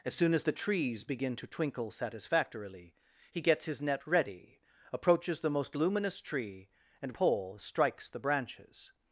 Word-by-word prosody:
As - - +1
soon 170 -1 +5
as 160 - +3
the 155 - +2
trees 145 - 0
begin 130 -2 -3
to - - -9
twinkle 130 -8 -4
satisfactorily, 105 - -2 0.4
he - - -4
gets 160 -2 +4
his 150 -2 -2
net 140 -1 -1
ready, 155 - 0 0.3
approaches 170 -2 +3
the 155 - +1
most 145 -1 -2
luminous 195 +5 +1
tree, 100 -9 -5 0.3
and - - -6
pole 95 +1 0
strikes - - +1
the - - -9
branches. 140 -4 -3
145 Hz, 160 wpm, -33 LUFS, 110-165 Hz, 0.4 s, soon